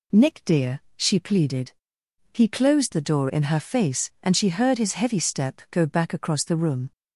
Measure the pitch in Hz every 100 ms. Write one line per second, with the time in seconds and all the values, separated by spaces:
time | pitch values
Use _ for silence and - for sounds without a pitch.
0 | _ 202 302 - - 151 127 135 _ -
1 | - 190 - 202 143 131 127 _ _ _
2 | _ _ _ - 226 - 269 294 247 165
3 | 143 147 135 151 143 156 - 254 170 127
4 | - _ 185 180 202 170 254 247 202 170
5 | 240 196 - - 135 - - 180 156 170
6 | 165 175 - 147 - 165 165 131 127 _
7 | _